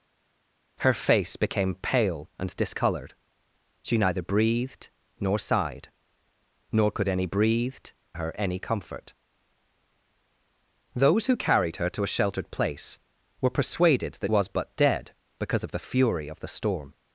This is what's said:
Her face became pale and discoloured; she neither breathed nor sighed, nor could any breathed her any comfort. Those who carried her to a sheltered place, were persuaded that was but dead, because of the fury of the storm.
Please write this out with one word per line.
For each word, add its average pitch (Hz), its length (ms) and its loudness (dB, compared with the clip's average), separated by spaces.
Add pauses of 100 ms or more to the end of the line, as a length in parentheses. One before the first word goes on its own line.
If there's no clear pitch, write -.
(800)
Her 131 140 4
face 110 420 2
became 95 400 0
pale 92 540 0 (100)
and 92 160 -4
discoloured; 95 600 -2 (680)
she - 140 0
neither 92 260 2
breathed 113 680 0 (280)
nor 98 200 0
sighed, 78 500 -2 (840)
nor 107 200 4
could 95 180 0
any 92 180 0
breathed 113 680 0 (180)
her 82 240 -4
any 92 220 -2
comfort. - 540 -6 (1800)
Those 143 300 4
who 254 100 2
carried 104 420 0
her 87 120 -2
to 104 140 -2
a 98 40 0
sheltered 98 440 -2
place, - 480 -4 (420)
were 127 100 2
persuaded 135 720 2
that 101 100 0
was 101 240 2
but - 260 -4
dead, 117 360 2 (280)
because 107 240 -2
of 90 80 -8
the 87 80 -4
fury 101 480 0
of 78 120 -12
the 90 80 -8
storm. 80 480 -4 (180)